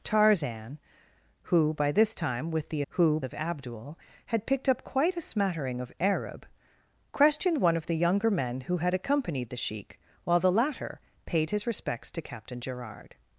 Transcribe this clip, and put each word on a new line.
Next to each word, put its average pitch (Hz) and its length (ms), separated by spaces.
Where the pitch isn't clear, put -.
Tarzan, 151 760
who, 156 300
by 147 180
this 208 240
time, 135 360
with 160 180
the 151 200
who 156 340
of 123 100
Abdul, 143 640
had 220 200
picked 269 220
up 254 160
quite 330 320
a 339 60
smattering 160 580
of 123 200
Arab, 143 460
questioned 302 500
one 170 140
of 160 100
the 165 100
younger 190 340
men 131 320
who 180 160
had 175 160
accompanied 180 560
the 123 60
sheik - 440
while 175 160
the 180 120
latter 233 480
paid 160 240
his 208 160
respects - 460
to 123 100
Captain 123 380
Gerard. 123 560